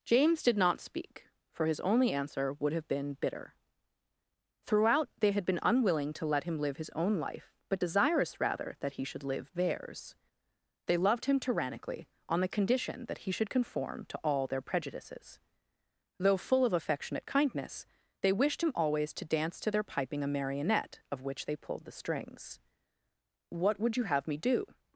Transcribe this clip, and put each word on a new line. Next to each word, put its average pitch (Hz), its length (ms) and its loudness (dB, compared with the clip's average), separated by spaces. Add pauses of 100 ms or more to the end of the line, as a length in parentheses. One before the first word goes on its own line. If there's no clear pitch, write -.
James 302 380 4
did 220 160 4
not 180 240 2
speak, - 460 -10 (240)
for 160 160 0
his 160 140 0
only 233 300 4
answer 139 420 -2
would 147 200 0
have 160 140 -2
been 143 280 -2
bitter. - 400 -4 (1080)
Throughout, 220 460 4 (100)
they 208 120 4
had 196 140 -2
been 180 160 0
unwilling 175 520 2
to - 120 -4
let 147 180 2
him 165 140 -2
live 147 200 -2
his 160 140 -6
own 190 280 0
life, - 340 -6 (160)
but 190 120 0
desirous 202 600 2
rather - 380 -2
that 143 140 -4
he 131 120 -6
should 139 180 -8
live 135 320 -4
theirs. - 600 -4 (720)
They 175 100 4
loved 202 280 2
him 277 140 4
tyrannically, 131 680 -2 (220)
on 170 120 2
the 185 80 0
condition - 580 0
that - 120 -6
he - 120 -6
should 208 180 -2
conform - 560 -2
to - 180 -8
all 139 240 0
their 135 140 -2
prejudices. - 760 -6 (760)
Though 196 200 4
full 262 280 2
of 208 80 2
affectionate - 520 -2
kindness, - 600 -2 (360)
they 190 120 4
wished 277 300 0
him 330 140 0
always 151 400 0
to 165 100 -8
dance 156 360 -2
to - 100 0
their 208 120 0
piping 143 400 -4
a 143 40 0
marionette 143 720 0 (120)
of 127 100 -4
which 135 240 -6
they 151 120 -4
pulled - 280 -8
the - 60 -12
strings. - 680 -8 (920)
"What 180 300 0
would 226 180 0
you 247 60 0
have 147 240 0
me 147 100 -2
do?" 247 300 0 (280)